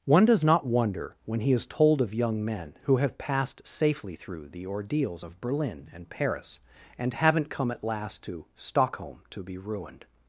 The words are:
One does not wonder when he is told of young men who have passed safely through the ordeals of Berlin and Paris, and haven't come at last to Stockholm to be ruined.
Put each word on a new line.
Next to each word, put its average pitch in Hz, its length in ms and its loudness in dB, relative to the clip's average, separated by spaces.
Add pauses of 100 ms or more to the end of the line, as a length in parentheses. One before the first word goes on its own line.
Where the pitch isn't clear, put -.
One 175 200 8
does 220 180 6
not 156 220 4
wonder 110 500 0 (100)
when 113 160 -2
he 127 100 2
is 123 160 2
told 156 340 4
of 104 120 0
young 110 300 0
men 95 400 -4
who 135 140 4
have 127 220 0
passed 135 480 -2
safely 143 480 0
through 78 340 -10
the 90 160 -10
ordeals 101 580 -4
of 87 200 -14
Berlin 120 500 -4
and 85 160 -14
Paris, - 540 -4 (360)
and 123 160 -4
haven't 156 360 0
come 123 200 -2
at - 140 -8
last 107 400 -6
to 82 220 -10 (100)
Stockholm 85 760 -2
to 98 140 -12
be 92 140 -10
ruined. 92 480 -10 (220)